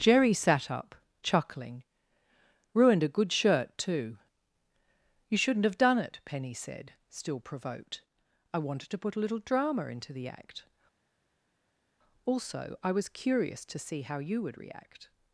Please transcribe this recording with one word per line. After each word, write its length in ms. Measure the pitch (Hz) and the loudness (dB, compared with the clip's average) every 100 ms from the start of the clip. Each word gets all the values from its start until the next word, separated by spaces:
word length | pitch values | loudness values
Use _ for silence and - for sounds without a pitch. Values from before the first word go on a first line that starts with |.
Jerry 320 | 220 247 254 | 8 8 6
sat 380 | 196 - 143 - | 4 4 4 2
up, 240 | 123 - - _ _ | -8 -8 -20 _ _
chuckling. 640 | - 180 - - 120 123 - _ _ _ _ _ _ _ _ | 2 2 2 -12 -12 -14 -18 _ _ _ _ _ _ _ _
"Ruined 300 | 220 254 190 | 6 8 6
a 40 | 151 | 4
good 240 | 202 202 | 2 0
shirt 460 | - 220 151 120 - | 2 4 4 0 -8
too!" 400 | - 160 113 110 _ _ _ _ _ _ _ _ _ _ _ | -2 -2 -4 -10 _ _ _ _ _ _ _ _ _ _ _
"You 80 | 214 | 0
shouldn't 260 | - 220 | 2 2
have 140 | 208 190 | 0 4
done 220 | 254 247 | 4 4
it," 220 | 165 - | -2 -12
Penny 300 | - 143 131 | -10 -8 -8
said, 380 | 120 - 127 135 _ _ | -10 -12 -12 -16 _ _
still 320 | - - 131 | -10 -6 -6
provoked. 640 | - 135 135 117 - - _ _ _ _ _ | -6 -10 -8 -10 -12 -16 _ _ _ _ _
"I 60 | 170 | -4
wanted 320 | 143 139 - | -4 -6 -8
to 80 | 196 | -6
put 180 | 208 | -4
a 40 | 214 | -2
little 180 | 214 226 | -4 -4
drama 480 | - 262 294 262 131 | 0 0 0 -2 -4
into 220 | 120 - | -10 -10
the 160 | 131 127 | -10 -10
act. 380 | - - - _ _ _ _ _ _ _ _ _ _ _ _ _ _ _ _ | -12 -16 -20 _ _ _ _ _ _ _ _ _ _ _ _ _ _ _ _
Also, 540 | - 254 - 131 - - | -4 -2 -4 -10 -10 -4
I 100 | 185 | -2
was 180 | 190 196 | 0 -2
curious 560 | - 262 254 180 - - | -4 0 0 0 -6 -10
to 120 | 151 | -12
see 220 | - 151 | -8 -8
how 160 | 127 143 | -6 -6
you 240 | 147 226 | -4 -4
would 180 | 175 - | -4 -10
react." 540 | - - - - - _ _ | -16 -16 -18 -20 -20 _ _